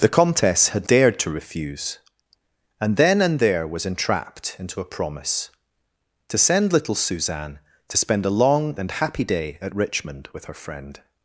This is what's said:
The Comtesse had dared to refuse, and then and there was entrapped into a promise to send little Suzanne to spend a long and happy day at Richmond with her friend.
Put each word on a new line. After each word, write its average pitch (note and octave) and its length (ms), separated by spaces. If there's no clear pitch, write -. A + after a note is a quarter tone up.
The A2 80
Comtesse E3 600
had F#2+ 200
dared B2 340
to - 100
refuse, D2+ 680
and G#2+ 180
then F#3+ 260
and E3 160
there F#2 280
was E2 200
entrapped - 720
into F#2+ 240
a - 20
promise - 640
to - 80
send F#3 380
little A2+ 200
Suzanne D2+ 640
to - 80
spend G2+ 300
a G2 40
long C#3+ 480
and F#2 120
happy D3+ 340
day D#2 380
at F#2+ 120
Richmond D#2 600
with - 140
her D2 60
friend. C#2+ 460